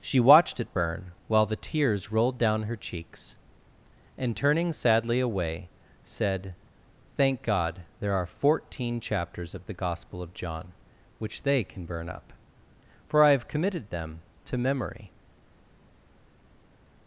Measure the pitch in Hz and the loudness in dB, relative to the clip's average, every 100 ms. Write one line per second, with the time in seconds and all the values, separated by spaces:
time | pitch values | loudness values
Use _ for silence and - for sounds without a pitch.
0 | - 131 120 151 170 - 113 95 85 87 | 2 4 8 8 6 -6 -4 -2 -2 -4
1 | 92 - - 107 104 107 - 156 139 101 | -10 -18 2 2 4 0 -4 0 2 0
2 | - 110 120 127 113 110 107 113 - 87 | 0 2 2 2 0 0 -2 -6 -8 -10
3 | 80 - - - - - - - - - | -10 -14 -14 -16 -20 -20 -20 -20 -20 -20
4 | - - 127 110 143 156 175 151 120 113 | -20 -6 -4 0 0 2 0 0 2 2
5 | 113 120 127 98 82 82 87 - - - | 2 0 0 0 -2 -4 -10 -20 -20 -20
6 | - - 104 95 95 87 - - - - | -14 -2 0 0 -4 -14 -20 -20 -20 -20
7 | - - 135 131 - 98 85 87 85 - | -12 0 0 0 0 0 0 -4 -16 -6
8 | 104 95 87 - 143 156 - - 120 120 | -2 0 -2 2 2 2 -2 -6 -4 -4
9 | - 98 87 - 87 90 - 92 90 85 | -2 -4 -4 -6 -8 -10 -10 -4 -4 -4
10 | - 90 87 - 87 80 90 - - - | -8 -10 -10 -6 -6 -6 -10 -18 -20 -20
11 | - _ 110 - 139 139 - - 87 82 | -20 _ -8 -4 0 0 -2 -8 -8 -6
12 | 85 92 - - - _ - - - - | -6 -10 -14 -20 -20 _ -20 -20 -20 -20
13 | - 151 147 139 - 143 185 190 104 87 | -2 4 6 4 0 -2 -2 -4 -6 -6
14 | 80 80 - - - 123 127 139 92 - | -6 -10 -16 -20 -6 -2 0 0 -4 -8
15 | - - - _ _ - - - - - | -16 -20 -20 _ _ -20 -20 -20 -20 -20
16 | _ - - - - - _ _ - - | _ -20 -20 -20 -20 -20 _ _ -20 -20